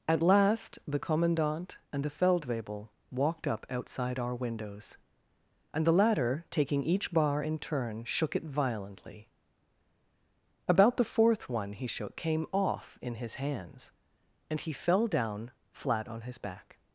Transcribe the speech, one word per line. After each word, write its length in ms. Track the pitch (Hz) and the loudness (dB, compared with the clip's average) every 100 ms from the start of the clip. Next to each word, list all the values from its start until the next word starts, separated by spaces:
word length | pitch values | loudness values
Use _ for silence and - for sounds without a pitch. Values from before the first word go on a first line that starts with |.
| - | 2
At 160 | 165 | 4
last 560 | 170 202 196 226 - - - | 6 6 6 2 -4 -12 -4
the 120 | 139 | -4
Commandant 800 | - 160 170 165 151 156 180 - _ | 0 2 2 2 0 -2 -8 -14 _
and 100 | 139 | -4
the 60 | 143 | -4
Feldwebel 800 | - 185 180 139 117 110 104 113 _ _ | 2 2 2 0 -4 -4 -8 -8 _ _
walked 360 | 120 143 170 139 | 0 0 0 -4
up 180 | 113 - | -4 -4
outside 500 | 127 - - 123 123 | -6 -4 -4 -4 -2
our 160 | 120 | -4
windows, 640 | 123 120 113 107 101 - - _ _ _ _ _ _ _ | -2 -4 -4 -6 -10 -16 -20 _ _ _ _ _ _ _
and 120 | 156 | 0
the 80 | 160 | 4
latter 520 | 170 220 190 120 151 - | 4 4 4 2 0 -2
taking 340 | - 143 143 | 0 2 2
each 300 | 131 196 - | 2 0 0
bar 300 | 165 151 143 | 0 2 0
in 160 | 156 156 | -2 -4
turn 440 | - 143 120 107 | -2 -2 -2 -6
shook 300 | 117 - 151 | -6 -2 0
it 80 | 175 | -2
violently. 840 | 156 139 131 110 101 95 92 104 - _ _ _ _ _ _ _ _ _ _ _ _ _ - | -2 -2 0 -2 -6 -12 -14 -16 -18 _ _ _ _ _ _ _ _ _ _ _ _ _ 2
About 300 | 175 214 240 | 6 6 6
the 80 | |
fourth 440 | 233 - 226 220 - | 0 4 4 4 -2
one 240 | 120 101 | -2 -2
he 140 | 101 123 | -4 -6
shook 280 | - 104 | -4 -8
came 320 | - 165 156 160 | -4 -2 0 0
off 440 | 196 180 98 - - | 0 0 -2 -8 -10
in 140 | 123 | -8
his 200 | 113 117 | -6 -8
hands 560 | - 139 127 90 - - _ _ _ _ _ _ | -4 -4 -4 -8 -16 -20 _ _ _ _ _ _
and 120 | 156 | -6
he 120 | 165 | -6
fell 340 | 143 - 190 226 | -4 2 2 2
down 440 | 143 113 104 120 _ _ | 0 0 -4 -8 _ _
flat 360 | - 139 110 107 | -8 -2 0 -2
on 160 | 113 | -8
his 140 | 117 - | -8 -8
back. 400 | 101 90 _ - _ | -8 -8 _ -20 _